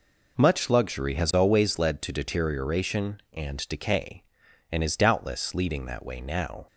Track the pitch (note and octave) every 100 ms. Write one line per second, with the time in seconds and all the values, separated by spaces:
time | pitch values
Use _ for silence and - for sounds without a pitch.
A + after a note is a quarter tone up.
0 | _ _ _ - C#3+ F3+ - A#2+ A2 -
1 | C#2 C#2+ E2 F2+ F#2+ G#2+ G#2 - D#2+ C#2+
2 | - D2 C#2+ F2 D#2+ C#2 C2+ E2+ F#2 G#2+
3 | G2+ G2+ _ - C#2+ C#2+ - D#2 - G2
4 | - - _ _ _ _ _ E2 D#2+ -
5 | G#2 A2 - B1 - F2 F2+ D2 B1+ B1
6 | - B1 C2 F2 C#2+ - -